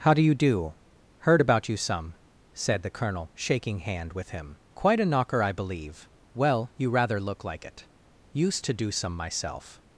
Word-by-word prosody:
"How 155 Hz, -1 st, +7 dB
do 155 Hz, -, +5 dB
you 155 Hz, -1 st, +7 dB
do? 115 Hz, -, +2 dB, 0.5 s
Heard 165 Hz, -1 st, +7 dB
about 115 Hz, -6 st, +4 dB
you 110 Hz, -, -1 dB
some," 80 Hz, -3 st, -3 dB, 0.4 s
said -, -, 0 dB
the -, -, -6 dB
colonel, 85 Hz, -6 st, -5 dB
shaking 115 Hz, -8 st, -2 dB
hand 85 Hz, -4 st, -6 dB
with 95 Hz, -1 st, -8 dB
him. 75 Hz, -2 st, -11 dB, 0.2 s
"Quite 210 Hz, +4 st, +4 dB
a 220 Hz, -, +3 dB
knocker, 130 Hz, -, +2 dB
I 100 Hz, -, +2 dB
believe. 90 Hz, -6 st, -9 dB, 0.2 s
Well, 125 Hz, -3 st, +2 dB
you 130 Hz, -2 st, -1 dB
rather 120 Hz, -3 st, +2 dB
look 100 Hz, 0 st, -7 dB
like -, -, -9 dB
it. -, -, -17 dB, 0.4 s
Used 175 Hz, +6 st, 0 dB
to 135 Hz, -, 0 dB
do 110 Hz, -3 st, -4 dB
some 90 Hz, -3 st, -2 dB
myself. 85 Hz, -1 st, -6 dB
110 Hz, 185 wpm, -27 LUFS, 90-140 Hz, 0.5 s, How